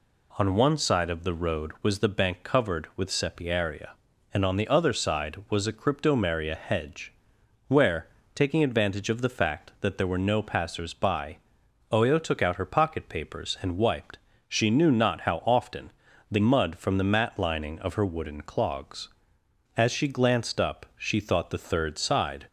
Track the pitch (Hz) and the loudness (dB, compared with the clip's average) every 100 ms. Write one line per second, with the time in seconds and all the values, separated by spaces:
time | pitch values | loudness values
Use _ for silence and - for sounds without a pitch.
0 | _ _ _ - 98 95 139 151 - 92 | _ _ _ 0 2 4 4 2 2 0
1 | 85 85 90 82 85 78 78 - 107 101 | 0 -4 -4 -2 -2 -2 -6 -2 -2 0
2 | 110 95 92 87 - 131 107 82 76 - | 0 2 -2 -2 0 0 0 -4 -6 -8
3 | 92 - 87 - 85 87 85 76 - - | -4 -4 -4 -6 -4 -2 -2 -6 -16 -20
4 | _ _ _ 104 95 95 107 147 165 110 | _ _ _ 0 0 0 2 2 2 0
5 | - 76 76 87 - 104 101 110 147 139 | -2 -2 -4 -10 -4 -2 -2 -2 -2 0
6 | 156 135 92 82 78 78 - 95 73 - | 0 2 0 0 -4 -8 -4 -4 -4 -16
7 | - _ _ _ _ _ _ 139 113 82 | -18 _ _ _ _ _ _ 4 4 0
8 | - _ _ - 143 160 143 113 104 101 | -8 _ _ -2 0 4 2 4 2 0
9 | 98 113 123 - 82 73 - _ 101 - | -4 -2 -2 0 -2 -2 -12 _ -4 -2
10 | 92 92 98 107 104 98 85 - 85 - | -2 0 2 0 0 -2 -2 -6 -10 -2
11 | 101 80 73 - _ _ _ _ _ 110 | -2 -2 -6 -14 _ _ _ _ _ 2
12 | 120 160 - 147 90 90 92 - 156 - | 4 2 0 0 0 0 0 2 0 -2
13 | - 85 73 76 78 - 92 87 113 78 | -8 -8 -8 -10 -10 -6 -4 0 0 0
14 | - - _ _ _ - 110 123 165 113 | -8 -20 _ _ _ 0 4 6 6 6
15 | 110 80 - 82 - 120 - 73 - _ | 2 2 -2 -2 2 2 0 -14 -14 _
16 | _ - _ 104 107 135 87 85 - 95 | _ -20 _ 2 4 4 2 -2 -2 0
17 | 98 107 113 - 85 80 76 80 92 - | 2 2 0 -2 -2 -2 -6 -6 -4 -2
18 | 101 82 76 73 - - 101 69 - - | -2 -2 -8 -10 -6 -2 -2 -4 -10 -16
19 | - _ _ _ _ _ _ - 117 - | -16 _ _ _ _ _ _ 0 0 2
20 | 147 131 123 120 - - 82 - - _ | -4 2 2 2 -2 -2 -2 -4 -18 _
21 | - 107 - 90 - 90 - 87 78 - | -2 -2 2 0 0 -8 -2 -2 -2 -4
22 | - 139 78 69 - | -2 0 -2 -6 -14